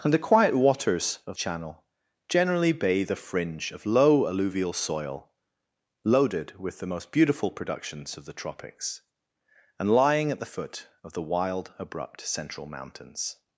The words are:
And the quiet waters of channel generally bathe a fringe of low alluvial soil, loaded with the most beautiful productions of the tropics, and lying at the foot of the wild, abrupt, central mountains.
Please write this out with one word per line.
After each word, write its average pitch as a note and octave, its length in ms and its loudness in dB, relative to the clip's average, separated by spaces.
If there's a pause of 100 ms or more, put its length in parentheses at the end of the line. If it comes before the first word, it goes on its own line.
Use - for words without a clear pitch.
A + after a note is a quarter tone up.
And - 80 4
the D#3 80 4
quiet G3+ 380 6
waters B2+ 680 2
of G2 100 -10
channel E2 500 -8 (440)
generally F3 440 2
bathe G2 380 0
a G2 60 -2
fringe E2+ 560 -6
of - 120 -16
low C3 420 6
alluvial F#2 460 -2
soil, D2+ 560 -6 (720)
loaded A2 560 2
with F#2 200 -8
the F#2 80 -8
most F2+ 260 -8
beautiful C#3+ 380 2
productions - 640 -8
of D2 80 -16
the D2 80 -14
tropics, - 680 -10 (760)
and G2+ 120 0
lying D3 400 4
at A#2+ 100 -6
the A2+ 60 -6
foot - 440 -10 (160)
of F2 100 -14
the F2 100 -4
wild, F2+ 560 -2
abrupt, D#2 420 -10
central - 460 -8
mountains. - 680 -12 (200)